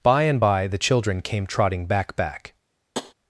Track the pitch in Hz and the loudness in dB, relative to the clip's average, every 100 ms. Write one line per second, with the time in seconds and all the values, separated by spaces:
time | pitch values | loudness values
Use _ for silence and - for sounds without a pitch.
0 | 123 135 156 135 107 95 95 98 - 127 | 4 4 2 2 2 2 0 -2 0 0
1 | 104 92 - 104 95 - 101 92 87 101 | 0 -4 -4 -6 -4 0 0 0 -2 -2
2 | 95 - 82 - - _ _ _ _ - | -2 -6 -6 -6 -20 _ _ _ _ -14
3 | - _ | -14 _